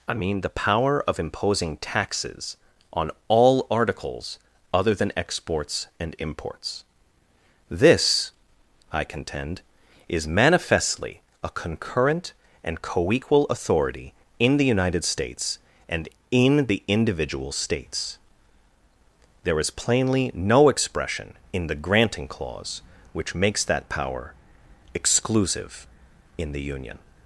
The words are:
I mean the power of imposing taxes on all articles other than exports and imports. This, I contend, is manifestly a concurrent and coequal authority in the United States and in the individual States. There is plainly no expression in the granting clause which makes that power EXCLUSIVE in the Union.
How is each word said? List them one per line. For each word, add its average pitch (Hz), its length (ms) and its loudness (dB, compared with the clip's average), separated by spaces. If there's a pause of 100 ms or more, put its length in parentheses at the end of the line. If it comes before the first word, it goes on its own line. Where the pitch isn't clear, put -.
I - 60 -4
mean 98 280 -2
the 90 80 -2
power 127 600 0
of 92 120 -2
imposing 85 580 -2
taxes - 760 -6 (380)
on 80 180 -2 (160)
all 127 420 6
articles 107 680 -2 (340)
other 95 200 4
than 95 240 0
exports - 720 -6 (120)
and 82 200 -6
imports. - 640 -10 (880)
This, - 640 4 (600)
I 76 120 -2
contend, 73 580 -8 (460)
is 80 200 -2
manifestly 104 960 2 (220)
a 85 60 -6
concurrent 127 840 -4 (300)
and 80 180 -6
coequal 127 680 2
authority 67 640 -2 (260)
in 131 180 4
the 143 80 4
United 92 380 2
States - 560 -6 (280)
and 82 220 -6 (220)
in 131 360 4
the 104 220 -2
individual 78 640 0
States. - 680 -6 (1300)
There 80 160 0
is 76 100 -2
plainly 131 640 0
no 113 360 6
expression - 640 -4 (200)
in 87 140 -2
the 76 80 -2
granting 90 520 2
clause - 540 -10 (320)
which - 220 -6
makes 101 300 0
that 73 240 -2
power 65 440 -6 (600)
EXCLUSIVE - 960 0 (500)
in 78 140 -6
the 71 100 -6
Union. 67 380 -8 (260)